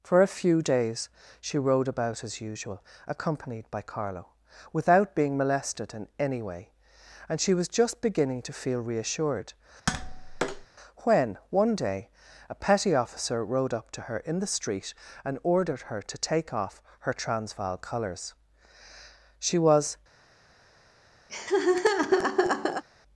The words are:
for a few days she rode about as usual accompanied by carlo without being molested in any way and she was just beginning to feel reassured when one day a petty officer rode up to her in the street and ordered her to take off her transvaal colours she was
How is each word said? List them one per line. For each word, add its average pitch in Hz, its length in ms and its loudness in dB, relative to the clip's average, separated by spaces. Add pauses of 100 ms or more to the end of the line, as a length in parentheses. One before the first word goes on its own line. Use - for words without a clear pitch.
for 180 180 6
a 196 160 2
few 165 240 4
days 120 480 0 (300)
she - 180 -4
rode 131 300 4
about 117 360 -4
as 110 180 -10
usual 107 420 -10 (240)
accompanied 135 640 -6
by 107 120 -6
carlo 98 480 -8 (440)
without 180 420 4
being 143 220 0
molested 135 560 -2
in 107 140 -10 (100)
any 135 240 -2
way 95 300 -10 (580)
and 160 100 -2
she 196 140 2
was 180 140 0
just - 340 0
beginning 139 420 0
to 143 100 -10
feel 123 280 -2
reassured 117 720 -2 (1500)
when 139 340 4 (120)
one 214 240 4
day 98 340 -2 (400)
a - 60 -10
petty 196 400 4
officer 117 500 0
rode 127 280 0
up 110 200 -6
to 117 100 -12
her 113 160 -6
in 165 200 -2
the 196 80 -2
street - 460 -4 (320)
and 135 180 -4
ordered 175 400 2
her 104 200 -8
to - 160 -12
take - 340 -2
off 101 280 -4 (200)
her 127 120 -2
transvaal 107 640 -4
colours 107 580 -6 (1040)
she - 200 0
was 151 400 6 (3250)